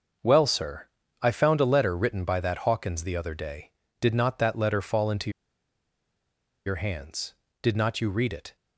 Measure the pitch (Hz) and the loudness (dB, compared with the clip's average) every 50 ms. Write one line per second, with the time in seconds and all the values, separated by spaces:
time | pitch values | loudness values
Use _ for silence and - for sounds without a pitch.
0 | _ _ _ _ - 110 131 156 151 - - - 80 73 71 78 - _ _ _ | _ _ _ _ 2 4 6 6 6 4 0 -4 -6 -8 -10 -12 -16 _ _ _
1 | _ _ _ _ - 120 113 - 160 151 156 147 139 123 135 143 123 98 87 87 | _ _ _ _ 0 0 2 4 4 4 4 4 4 4 4 4 2 2 0 0
2 | 101 123 - 95 90 87 92 92 87 90 87 - - 117 113 - - 95 87 80 | -2 -2 -2 -2 -2 -2 -2 -2 -2 -2 -4 0 0 0 0 0 -2 -6 -6 -6
3 | 85 95 87 87 82 85 78 76 80 76 71 76 - _ _ _ _ _ _ _ | -6 -4 -4 -4 -4 -6 -8 -8 -8 -10 -10 -12 -16 _ _ _ _ _ _ _
4 | - 117 110 120 120 131 - - 113 113 - 113 107 107 104 101 - - - 107 | 0 2 2 2 0 0 0 0 -2 0 0 0 0 0 0 0 -2 0 0 0
5 | 107 107 107 101 - 107 - _ _ _ _ _ _ _ _ _ _ _ _ _ | 2 0 0 -2 -4 -8 -10 _ _ _ _ _ _ _ _ _ _ _ _ _
6 | _ _ _ _ _ _ _ _ _ _ _ _ _ 98 95 82 98 107 90 76 | _ _ _ _ _ _ _ _ _ _ _ _ _ -6 -4 -2 -4 -4 -4 -6
7 | 69 76 - - - - _ _ _ _ _ _ - 120 104 110 107 113 - - | -10 -12 -10 -10 -10 -12 _ _ _ _ _ _ 0 0 2 2 0 0 0 -2
8 | 113 107 92 110 127 117 87 76 _ - _ _ _ _ _ | -4 -2 0 0 -2 -2 -4 -8 _ -18 _ _ _ _ _